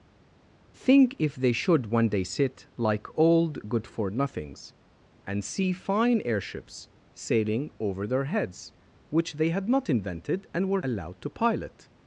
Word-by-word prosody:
Think 265 0 +6
if 150 -3 -1
they 125 -1 +3
should 130 0 +2
one 115 +1 +3
day 100 -3 0
sit 130 +8 -2
like 105 -3 0
old 165 -7 +3
good 115 -1 -2
for 100 -4 -4
nothings 105 - -5 0.5
and 100 +1 -3
see 190 - -1
fine 215 +5 +2
airships 110 -5 -5 0.2
sailing 110 +6 -1
over 100 -2 -3
their 130 +5 0
heads 90 -9 -4 0.4
which 165 0 0
they 160 +2 +1
had 195 +5 -2
not 265 -5 +2
invented 100 - -2
and 190 +3 0
were 195 0 +1
allowed 95 - -5
to 145 - -6
pilot! 230 -1 -2
135 Hz, 150 wpm, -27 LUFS, 105-180 Hz, 0.5 s, Think